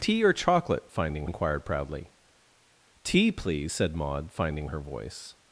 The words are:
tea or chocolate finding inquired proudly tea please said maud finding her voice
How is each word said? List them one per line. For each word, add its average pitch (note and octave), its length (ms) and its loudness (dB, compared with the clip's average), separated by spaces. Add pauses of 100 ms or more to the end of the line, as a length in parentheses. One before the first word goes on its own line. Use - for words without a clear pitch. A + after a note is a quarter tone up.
tea A3 220 2
or G3 100 8
chocolate E3+ 580 2
finding D2+ 380 -2
inquired D#2 400 -2
proudly C#2+ 440 -4 (920)
tea G#3+ 300 4
please D#2 400 -4
said E2 260 0
maud D2 340 -4
finding D2+ 380 -2
her D2+ 120 -6
voice C2+ 560 -12 (140)